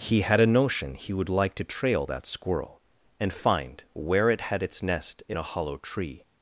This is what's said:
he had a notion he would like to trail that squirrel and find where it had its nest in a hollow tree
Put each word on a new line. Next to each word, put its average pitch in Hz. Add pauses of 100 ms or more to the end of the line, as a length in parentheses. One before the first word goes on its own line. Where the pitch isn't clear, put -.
he 110
had 107
a 113
notion 117
he -
would 95
like 98
to -
trail 87
that 64
squirrel - (400)
and 98
find 71
where 92
it 110
had 95
its -
nest 90
in 85
a 82
hollow 76
tree 76 (200)